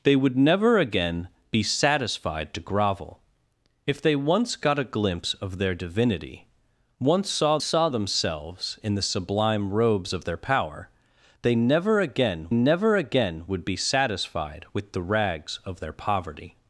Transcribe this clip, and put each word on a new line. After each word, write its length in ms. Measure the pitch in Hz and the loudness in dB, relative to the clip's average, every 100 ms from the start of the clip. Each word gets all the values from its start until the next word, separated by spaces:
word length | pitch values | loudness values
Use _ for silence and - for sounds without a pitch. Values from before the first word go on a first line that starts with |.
They 120 | 147 | 6
would 220 | 139 135 127 | 4 4 4
never 400 | 143 190 226 220 | 4 6 4 4
again 520 | 135 101 87 85 87 _ _ | 2 0 0 -2 -6 _ _
be 120 | 113 | -2
satisfied 880 | 104 - 147 147 110 - - 78 78 | 0 2 2 2 -2 -4 -4 -4 -6
to 60 | - | -8
grovel. 600 | - 98 104 95 76 - _ _ _ _ _ _ | -4 0 0 -2 -8 -16 _ _ _ _ _ _
If 160 | - 135 | -6 0
they 140 | 160 | 2
once 400 | 143 143 190 233 | 2 2 2 0
got 240 | - 151 143 | -2 0 0
a 40 | |
glimpse 500 | 120 110 104 87 - | -2 0 2 0 -4
of 220 | - 98 92 | -6 -6 -2
their 180 | 95 | -2
divinity, 720 | 87 90 90 120 87 71 - _ _ _ _ _ _ | -2 -4 0 2 0 -6 -16 _ _ _ _ _ _
once 300 | 127 185 196 | 2 2 0
saw 280 | - 151 151 | 0 2 2
saw 260 | - 165 165 | 0 2 2
themselves 920 | 120 98 - 95 78 78 90 - - | 0 -2 -2 -2 -4 -10 -10 -12 -6
in 120 | 107 | -2
the 60 | 101 | -2
sublime 720 | 98 104 87 101 110 107 101 | -2 -4 -2 0 2 0 0
robes 420 | 104 117 104 90 | 2 2 2 -2
of 120 | 90 | -8
their 120 | - 85 | -6 -8
power, 520 | - 135 82 76 - _ _ _ _ _ | -2 -2 -2 -8 -18 _ _ _ _ _
they 140 | 120 | 0
never 440 | 117 120 156 196 214 | 2 4 2 2 0
again 500 | 170 120 120 85 85 | 0 0 0 0 -2
never 440 | 117 127 170 220 | 2 4 4 2
again 500 | 202 135 131 101 80 85 | 2 2 0 0 -4 -4
would 180 | 95 | -4
be 120 | 82 92 | -2 -4
satisfied 880 | - 135 135 95 - 85 76 76 - | 0 0 0 -2 -6 -6 -8 -12 -8
with 180 | 104 98 | -8 -6
the 100 | 95 | -6
rags 580 | 87 107 101 80 - - | 0 0 0 -2 -10 -12
of 160 | - 90 | -12 -10
their 120 | 80 | -10
poverty. 640 | - - 98 82 71 87 _ | -8 -4 -2 -4 -12 -18 _